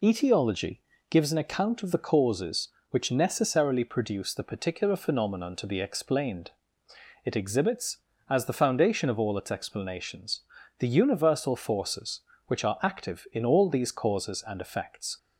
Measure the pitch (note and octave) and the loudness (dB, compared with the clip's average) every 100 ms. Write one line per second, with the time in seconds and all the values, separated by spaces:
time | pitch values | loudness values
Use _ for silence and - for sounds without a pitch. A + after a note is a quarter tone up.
0 | G3+ A3+ C#4 G#3 A#2+ F#2+ F2 - _ _ | 4 4 4 4 4 0 -4 -8 _ _
1 | _ D#3+ D3 D#3+ D3+ - G#3 A#3 F#3+ E3+ | _ 2 4 -2 -2 -2 -2 -2 -4 -4
2 | - D#3 B2 F#2 E2+ - - _ _ B2+ | 2 4 4 0 -4 -6 -8 _ _ -2
3 | - B2+ F3+ - A#3 D#3 C#3+ B2+ A#2+ - | 0 0 0 0 0 2 2 2 0 -2
4 | A2+ G2+ F#2+ - - G#2+ - - G3+ F#3 | -2 -4 -4 -6 -8 -4 -4 0 0 0
5 | - C3 G#2+ F#2+ F2+ F2+ G2+ F#2+ G2 - | 0 0 0 -2 -6 -8 -4 -4 -4 -6
6 | - B2+ C#3+ F2+ F2+ _ _ _ _ - | -2 0 0 -6 -12 _ _ _ _ -20
7 | - - - A2+ G2 A2+ F#3 A#3 - - | -20 -8 -4 -2 0 2 2 0 -8 -10
8 | _ _ _ C3+ - - C#3+ B2+ F#3+ - | _ _ _ 0 0 2 2 6 4 4
9 | C#3+ A2 G#2+ G2+ - G2+ - G#2+ F#2+ F2+ | 0 0 0 -2 -4 -8 -6 -6 -6 -8
10 | - F2+ F2+ - _ - - _ B2 B2+ | -10 -12 -10 -10 _ -20 -20 _ 2 4
11 | C4+ F#3+ D#3+ D3 - B2 - G2+ F#2 - | 6 6 4 4 -2 -4 -2 -2 -2 -6
12 | - - _ _ _ B2+ G#2+ G#2 G3 - | -8 -12 _ _ _ -2 -2 0 -2 -4
13 | - E2+ - A#2 A#2+ E3 G3 C#3 B2 - | -10 -10 -6 -2 4 4 4 2 -2 -2
14 | A2 G2+ - F#2+ A2 G2 F#2 - - - | 0 0 -4 -8 -8 -10 -6 -6 -8 -12
15 | - - _ | -12 -12 _